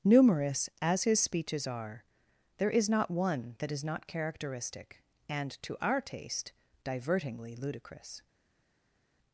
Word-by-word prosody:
Numerous 195 - +7
as 175 +4 +3
his 220 -2 +5
speeches 160 - 0
are, 115 -2 -7 0.5
there 200 +2 +2
is 225 -1 +4
not 215 -5 +2
one 155 -10 -1
that 150 0 -4
is 145 0 -4
not 155 +1 -5
characteristic 150 -6 -6 0.2
and, 145 -2 -3
to - - -7
our - - +3
taste, - - -6 0.3
divertingly 130 -4 -3
ludicrous." 140 +3 -9
150 Hz, 120 wpm, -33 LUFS, 130-185 Hz, 0.5 s, Numerous